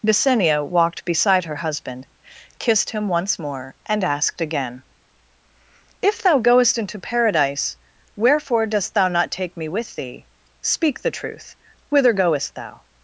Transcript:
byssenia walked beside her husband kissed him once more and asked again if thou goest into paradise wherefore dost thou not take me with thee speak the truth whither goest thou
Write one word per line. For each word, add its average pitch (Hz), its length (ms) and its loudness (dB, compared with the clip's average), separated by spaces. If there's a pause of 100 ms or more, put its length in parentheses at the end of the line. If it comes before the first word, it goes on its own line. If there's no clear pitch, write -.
byssenia 208 600 2
walked 170 400 0
beside 185 400 2
her 151 120 -6
husband 139 500 -6 (500)
kissed 220 320 0
him 214 180 -4
once 185 320 -2
more 135 380 -8 (100)
and 214 160 0
asked 147 380 -2
again 135 420 -4 (1200)
if 403 200 0
thou 330 160 4
goest 240 400 4
into 208 200 -6
paradise 175 800 0 (400)
wherefore 233 500 2
dost 208 280 -2
thou 185 160 2
not 175 200 0
take 185 280 -6
me 160 100 -6
with 202 280 -6
thee 127 300 -10 (360)
speak - 400 0
the 165 100 0
truth - 460 -12 (320)
whither 254 240 4
goest 175 420 0
thou 117 240 -10 (240)